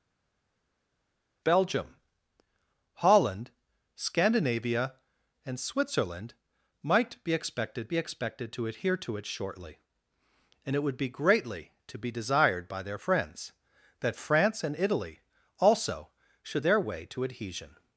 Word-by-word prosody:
Belgium, 185 +3 +2 1.0
Holland, 165 - +5 0.4
Scandinavia, 130 - +1 0.5
and 130 -1 -6
Switzerland 120 - -2 0.5
might 220 - +2
be 165 - -1
expected 120 -7 -4
be 165 - -1
expected 120 -6 -5
to 115 -2 -4
adhere 185 - -1
to 120 - -6
it 105 - -9
shortly. 90 -5 -8 0.8
And 140 0 -2
it 145 - 0
would 135 -3 -2
be 135 - -1
greatly 185 - +1 0.2
to - - -11
be 120 -1 -5
desired 115 - +3
by 95 0 -7
their 100 +1 -7
friends - - -1 0.5
that - - -1
France 210 +9 +3
and 150 -1 -2
Italy 185 - -1 0.4
also - - +3 0.3
should - - -4
their - - +5
way - - -5
to 130 - -4
adhesion. 110 -9 -9
130 Hz, 120 wpm, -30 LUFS, 115-170 Hz, 1.0 s, Holland